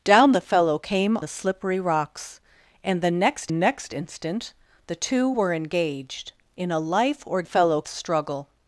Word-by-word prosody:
Down 225 +8 +9
the 185 - +4
fellow 170 -5 +3
came 200 +4 +1
the 155 - -7
slippery 190 +2 -3
rocks, 155 -5 -3 0.4
and 185 -2 -1
the 175 -1 +2
next 195 - +1
next 180 +11 0
instant 165 +7 -7 0.3
the 170 - -5
two 255 +8 +1
were 210 -9 +1
engaged 155 -4 -4 0.2
in 180 -1 -4
a 160 - 0
life 230 - 0
or 185 0 -1
fellow 165 -4 +3
struggle. 150 -4 -4
180 Hz, 150 wpm, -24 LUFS, 160-200 Hz, 0.4 s, Down